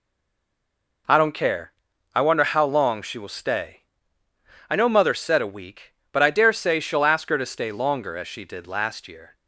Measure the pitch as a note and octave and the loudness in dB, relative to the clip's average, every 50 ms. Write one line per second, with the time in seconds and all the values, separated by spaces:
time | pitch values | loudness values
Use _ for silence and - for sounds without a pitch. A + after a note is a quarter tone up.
0 | _ _ _ _ _ _ _ _ _ _ _ _ _ _ _ _ _ _ _ _ | _ _ _ _ _ _ _ _ _ _ _ _ _ _ _ _ _ _ _ _
1 | _ - C#3 D#3 D#3 D#3 D3 - D#3 B2 G2 F2 E2+ - _ _ _ _ _ _ | _ 2 4 4 4 2 0 -2 -2 -2 -2 -2 -8 -14 _ _ _ _ _ _
2 | _ _ _ B2 C#3 D#3 D#3+ D#3 C#3+ - - D#3 D3+ C#3 C#3 D3+ C#3+ B2 A2+ G#2+ | _ _ _ 2 4 4 4 4 2 2 2 2 2 4 4 4 4 2 0 -2
3 | G2 - - A#2+ G2+ F#2 - - - C#3 A#2+ G2+ E2+ - - _ _ _ _ _ | -6 -10 -10 -10 -10 -10 -12 -8 -4 -2 -2 -2 -4 -6 -14 _ _ _ _ _
4 | _ _ _ _ _ _ _ _ _ _ - - - _ D3+ F#3 A3+ A#3+ A3 G#3+ | _ _ _ _ _ _ _ _ _ _ -20 -20 -8 _ 0 0 2 4 4 4
5 | F#3 D3+ B2 - - - E3 C#3+ A#2 G2+ G2 G#2 F2+ F2+ - - - _ _ _ | 4 4 0 -2 0 0 0 2 0 -2 -6 -12 -16 -16 -18 -20 -20 _ _ _
6 | _ _ - C#3 C#3+ D3+ D3+ G#3 A3+ A3+ G#3+ - - F#3 E3 D#3+ D3 - - D3 | _ _ 2 2 2 4 4 4 4 4 2 2 -2 -2 -2 -2 -2 -2 0 2
7 | C#3+ D3 D#3 D#3+ - - D#3 C#3 B2+ - - - A#2+ A2 G#2 G#2 B2+ C#3+ C#3+ C3 | 2 2 2 0 0 -4 -4 -4 -4 -6 -6 -6 -6 -6 -4 -4 -2 -2 -2 -2
8 | G2+ F#2 E2+ F2 F2 - - A#2 G2 F2 G2+ F2+ E2+ F2 F#2 G2+ G#2+ A2+ G#2+ - | -6 -8 -8 -8 -10 -10 -12 -14 -12 -12 -12 -14 -10 -8 -4 -4 -4 -4 -6 -10
9 | - - E2 D#2+ E2 - _ _ _ | -18 -18 -20 -20 -20 -20 _ _ _